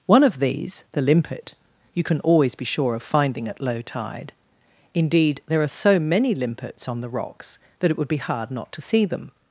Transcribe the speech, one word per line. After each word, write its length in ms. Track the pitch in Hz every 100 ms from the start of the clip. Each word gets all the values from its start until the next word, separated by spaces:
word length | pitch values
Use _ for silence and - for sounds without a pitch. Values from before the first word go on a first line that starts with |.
One 180 | - 226
of 160 | 285 135
these, 440 | 131 127 185 - _
the 80 | 147
Limpet, 520 | 131 160 - - - - _ _ _
you 100 | -
can 160 | 160 151
always 340 | 160 165 131
be 100 | -
sure 300 | 120 - 131
of 80 | 117
finding 440 | - 151 143 123 110
at 140 | -
low 200 | 131 117
tide; 520 | - 123 110 - 143 _ _ _ _ _ _
indeed, 480 | 170 160 165 156 139 -
there 140 | 160
are 60 | 147
so 320 | - 208 190
many 340 | 156 175 262
Limpets 540 | 156 123 117 120 - -
on 140 | 120
the 80 | 120
rocks 500 | 131 - - - - _ _
that 120 | 170
it 60 | 156
would 100 | 139
be 100 | 147
hard 340 | - 123 113
not 200 | 127 -
to 80 | -
see 240 | - 220
them. 260 | 196 156 135 _ _